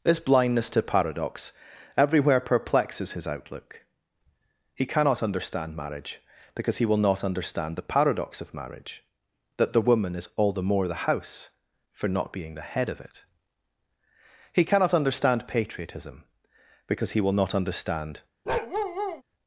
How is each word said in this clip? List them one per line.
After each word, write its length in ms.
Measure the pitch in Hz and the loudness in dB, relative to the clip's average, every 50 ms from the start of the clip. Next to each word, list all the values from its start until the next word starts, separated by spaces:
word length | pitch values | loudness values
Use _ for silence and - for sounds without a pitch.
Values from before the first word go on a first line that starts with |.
| _ | _
This 160 | 151 165 - | 2 2 2
blindness 520 | - 139 135 127 127 123 123 120 113 - | 4 4 4 6 6 4 2 0 0 2
to 100 | - 117 | 0 0
paradox 680 | - - - 98 85 80 73 82 78 69 - - - - _ - - - - - - - _ | 0 4 2 2 2 2 -2 -4 -4 -4 -4 -6 -8 -8 _ -16 -20 -20 -20 -20 -20 -4 _
everywhere 440 | - 143 143 160 151 135 147 135 127 | 2 4 6 6 4 6 6 4 4
perplexes 720 | - - 127 113 - - - 131 107 - - - 98 - | 4 2 0 0 2 2 2 2 2 2 -2 -4 -2 -4
his 160 | - 90 80 | -4 -4 -4
outlook. 580 | 87 76 71 - - - 71 _ _ - - _ _ _ _ _ _ _ _ _ _ _ _ _ _ _ _ _ _ _ | -4 -6 -6 -8 -12 -12 -12 _ _ -20 -20 _ _ _ _ _ _ _ _ _ _ _ _ _ _ _ _ _ _ _
He 140 | - 135 | -6 -4
cannot 360 | - - 156 151 147 123 - | 0 2 2 2 2 2 2
understand 540 | 117 104 90 92 - - - 90 82 80 80 | -2 -2 -2 -2 -4 -4 -4 -4 -6 -6 -8
marriage 460 | 82 73 73 73 73 73 - - - _ _ _ - - _ _ | -8 -8 -8 -8 -10 -10 -12 -14 -14 _ _ _ -20 -20 _ _
because 220 | - - - 107 | -4 -2 -2 0
he 80 | - 123 | 2 2
will 120 | 107 107 | 2 4
not 240 | 104 104 101 95 - | 4 4 4 2 2
understand 540 | - 98 92 90 87 - - 90 78 78 82 | 0 -2 -2 -4 -4 -4 -4 -4 -6 -4 -6
the 60 | 80 | -8
paradox 580 | - - - 143 151 151 110 87 71 - - - | -8 -2 0 2 2 2 0 -2 -4 -6 -8 -12
of 140 | - - - | -12 -10 -12
marriage; 500 | 71 67 62 - - - - - - _ _ _ _ _ _ _ _ _ _ _ | -12 -12 -12 -14 -14 -14 -16 -16 -16 _ _ _ _ _ _ _ _ _ _ _
that 160 | - 113 - - | 0 0 4 4
the 100 | 120 104 | 2 6
woman 320 | 120 120 113 101 90 87 | 6 4 4 2 -2 -4
is 140 | 87 - - _ | -6 -8 -6 _
all 160 | - 107 104 92 | 0 2 2 2
the 100 | 95 92 | 0 0
more 240 | 98 101 98 95 | 0 0 0 0
the 160 | 90 82 - - | -2 -4 -2 0
house 460 | - 147 117 - - - - - - _ _ _ _ _ _ _ _ | -2 -2 -2 -4 -8 -10 -10 -10 -14 _ _ _ _ _ _ _ _
for 160 | _ - - | _ -4 -4
not 240 | 98 92 95 - - | -2 0 -2 -2 -4
being 240 | - 98 82 80 80 | -6 -10 -10 -10 -12
the 140 | 80 80 - | -12 -12 -6
head 180 | - 131 127 | -4 -4 -4
of 140 | 107 82 - | -4 -6 -10
it. 240 | - - _ - _ _ _ _ _ _ _ _ _ _ _ _ _ _ _ _ _ _ _ _ _ - _ - - _ _ | -14 -20 _ -20 _ _ _ _ _ _ _ _ _ _ _ _ _ _ _ _ _ _ _ _ _ -20 _ -20 -20 _ _
He 100 | - 165 | 0 2
cannot 300 | - 208 196 190 170 180 | 4 4 2 4 4 2
understand 560 | 160 143 135 123 - - 131 123 113 - - | 2 2 2 0 2 2 2 2 2 -2 -2
patriotism, 720 | - 120 107 - - - 85 - - 78 - 76 69 76 - _ _ _ _ _ _ _ _ _ _ _ _ | -2 -2 -2 -2 -8 -12 -12 -10 -10 -12 -12 -12 -14 -18 -20 _ _ _ _ _ _ _ _ _ _ _ _
because 240 | _ 110 - 113 104 | _ -2 -2 -2 0
he 80 | - 110 | 0 2
will 140 | 98 98 98 | 2 2 2
not 200 | 101 98 92 - | 2 2 2 0
understand 680 | 98 92 92 87 - - - 85 80 76 78 76 - _ _ _ _ _ - - 466 392 233 320 427 415 359 339 370 415 392 330 269 _ _ _ _ _ | -2 -2 -2 -4 -4 -4 -4 -4 -4 -6 -8 -12 -14 _ _ _ _ _ -4 -4 -4 -4 -4 -6 -4 -4 -4 -4 -6 -6 -6 -8 -12 _ _ _ _ _